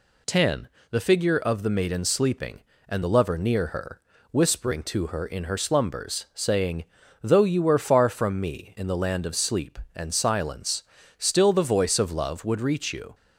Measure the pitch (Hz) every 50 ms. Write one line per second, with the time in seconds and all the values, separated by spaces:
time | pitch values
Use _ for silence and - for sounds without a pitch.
0 | _ _ _ _ _ - - 180 170 104 73 64 - - _ _ _ _ - 113
1 | - - 185 180 170 170 165 - - 117 117 104 101 110 104 98 92 90 90 90
2 | 90 - - - 135 135 123 - - 60 - - _ _ _ _ _ - 98 98
3 | 90 85 101 123 117 95 85 82 92 117 120 107 85 - - - - - - _
4 | _ _ _ _ _ _ - 131 170 160 - - - 123 98 78 73 - - 110
5 | 85 80 - 78 85 - - 95 85 - 98 95 - - 156 147 123 90 71 58
6 | 50 - - - - _ _ - - - 104 98 95 90 85 82 82 _ _ _
7 | _ - _ _ - 110 156 196 214 190 175 180 165 160 151 147 - - 139 127
8 | 123 117 - - 117 101 98 95 95 85 69 - - - - - 95 92 92 90
9 | 92 92 92 90 85 85 80 - - - 113 95 - - _ - - - _ -
10 | 85 82 - - - 117 110 104 82 73 64 - - - - - _ _ _ -
11 | - - _ _ - - - 175 196 202 190 185 170 123 113 98 92 87 - -
12 | 110 85 82 78 73 69 80 - - 110 113 107 120 139 151 147 - - - -
13 | - 90 - _ _ _ _